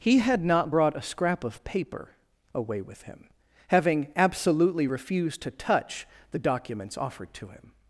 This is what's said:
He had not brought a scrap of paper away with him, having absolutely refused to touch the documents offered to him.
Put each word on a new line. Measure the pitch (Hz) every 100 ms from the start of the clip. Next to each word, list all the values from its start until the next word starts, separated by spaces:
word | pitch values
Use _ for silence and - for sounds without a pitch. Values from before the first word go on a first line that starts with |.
He | 226 254
had | 233 240
not | 170 170 160
brought | 156 156
a | 143
scrap | - - 175 180
of | 117 -
paper | - 190 - - - _ _ _ _
away | - 113 104
with | 95 95
him, | - - - _ _ _ -
having | 180 170 151 143
absolutely | - 185 - 190 156 180 165
refused | 139 131 - 185 165 -
to | 143
touch | - - 185 - - - - _
the | -
documents | 143 127 - 107 98 -
offered | 135 - 92
to | - 98
him. | - - _